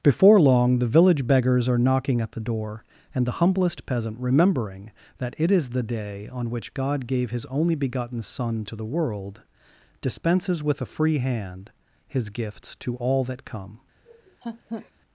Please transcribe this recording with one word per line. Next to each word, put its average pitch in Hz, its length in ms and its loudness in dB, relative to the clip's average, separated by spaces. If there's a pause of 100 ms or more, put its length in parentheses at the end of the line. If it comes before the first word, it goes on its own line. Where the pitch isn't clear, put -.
Before 190 380 8
long 127 380 6
the 120 80 2
village 147 400 4
beggars 127 420 2
are 123 80 2
knocking 127 440 2
at 110 100 -4
the - 80 -8
door, 110 440 -6 (300)
and 127 140 0
the 107 120 -6
humblest 180 460 2
peasant, 110 340 -4
remembering 123 680 0 (300)
that - 180 -6
it 170 140 0
is 151 200 2
the 127 120 -2
day 107 480 -6
on 123 180 -6
which 117 240 -6
God 135 320 -2
gave 123 240 -2
his 120 180 -6
only 160 280 0
begotten 123 480 -4
Son 113 420 -4
to 113 100 -10
the 107 100 -6
world, 110 580 -6 (580)
dispenses 170 640 0
with 147 180 -2
a - 60 -4
free 156 320 0
hand 104 520 -6 (360)
his 117 220 -4
gifts - 480 -8
to 123 180 -6
all 131 300 0
that 123 200 -10
come. 101 360 -12 (1300)